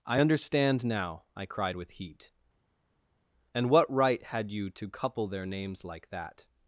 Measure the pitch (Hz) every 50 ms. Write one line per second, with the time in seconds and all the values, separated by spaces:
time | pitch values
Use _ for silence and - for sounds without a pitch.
0 | _ - 117 135 147 156 156 147 - - - 143 139 139 135 127 120 117 110 104
1 | 92 87 80 80 _ _ _ 95 98 - - - 98 92 90 90 85 - - -
2 | 98 82 76 _ - - _ _ _ _ _ _ _ _ _ _ _ _ _ _
3 | _ _ _ _ _ _ _ _ _ _ _ 123 123 123 143 165 160 - 135 131
4 | 135 131 123 - - - - 113 107 101 104 104 101 95 - - 110 98 - -
5 | - 127 _ 117 110 98 101 95 95 95 95 98 98 98 95 - - 87 82 82
6 | - _ - 90 82 - - - - _ _ _ _